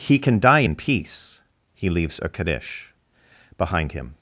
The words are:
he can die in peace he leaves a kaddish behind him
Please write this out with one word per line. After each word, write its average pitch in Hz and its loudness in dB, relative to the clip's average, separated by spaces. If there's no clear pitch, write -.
he 143 4
can 127 4
die 135 6
in 80 2
peace - -4
he 95 -4
leaves 82 -2
a - -4
kaddish - -6
behind 80 0
him 65 -10